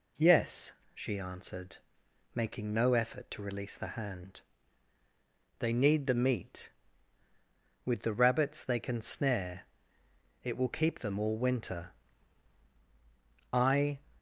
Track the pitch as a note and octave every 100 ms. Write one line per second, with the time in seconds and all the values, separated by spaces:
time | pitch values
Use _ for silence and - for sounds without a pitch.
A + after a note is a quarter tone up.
0 | _ - D#3+ D3 - - - - _ -
1 | - G2+ F#2 F#2 - F#2 F#2 - _ _
2 | _ _ _ - A2+ - G#2 G#2+ B2+ A#2+
3 | A2+ A2+ - - G2+ G2 G2+ - F#2+ -
4 | G#2 F2+ F#2 - _ _ _ _ _ _
5 | _ _ _ _ _ _ A#2 A#2+ C#3+ D#3
6 | C3 A#2+ C3 A2 - - - _ _ _
7 | _ _ _ _ _ _ _ _ - A#2
8 | A#2 G#2+ B2 C3 C#3 - - A#2+ - A#2+
9 | - - C#3 A2+ F2+ F2+ - _ _ _
10 | _ _ _ _ B2+ A#2 B2+ - D#3+ -
11 | G#2+ G2 G#2+ A2 B2+ B2+ - F2 E2+ -
12 | _ _ _ _ _ _ _ _ _ _
13 | - _ _ _ _ B2 C3 C#3 C#3+ C#3
14 | - -